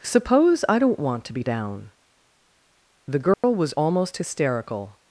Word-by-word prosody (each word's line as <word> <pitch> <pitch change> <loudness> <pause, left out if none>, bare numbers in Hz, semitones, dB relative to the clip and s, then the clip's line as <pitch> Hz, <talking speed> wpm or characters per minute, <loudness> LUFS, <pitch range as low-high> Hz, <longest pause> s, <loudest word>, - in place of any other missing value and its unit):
"Suppose 290 +7 +4
I 210 +3 +4
don't 255 -4 +3
want 125 -5 -4
to - - -11
be 125 - -5
down!" 105 -3 -6 1.1
The 145 +1 -2
girl 200 - +2
was 160 - -1
almost 175 +6 0
hysterical. 115 - -4
150 Hz, 140 wpm, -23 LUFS, -, 1.1 s, Suppose